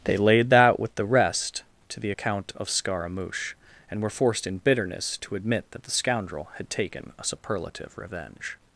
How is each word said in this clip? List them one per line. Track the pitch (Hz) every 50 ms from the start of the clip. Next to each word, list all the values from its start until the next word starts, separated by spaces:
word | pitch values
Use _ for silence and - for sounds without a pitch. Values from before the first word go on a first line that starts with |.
| -
They | - 98
laid | 98 104 107 110 117 117 123
that | 127 123 123 123 - -
with | 113 113 _
the | - 104
rest | 101 123 127 104 85 - - - - - - - _ _ _ _ _
to | - -
the | 113 104
account | 98 - - 113 104 101 95 - -
of | - 107 -
Scaramouche, | - - - - 95 90 85 87 90 95 90 87 - - - - - _ - - - - - -
and | - 104 107
were | 107
forced | - - 135 120 107 - -
in | - 95 92
bitterness | _ 139 135 120 101 92 87 90 - - - -
to | - - 104
admit | 98 98 113 120 98 - _
that | - - -
the | -
scoundrel | - - - 127 123 113 98 87 - 76 76 - -
had | - - _
taken | - - 104 85 - - - - -
a | - -
superlative | - - - - - 107 92 82 82 - - - - -
revenge. | - - 95 - 87 71 - - - - - - _ _ _ _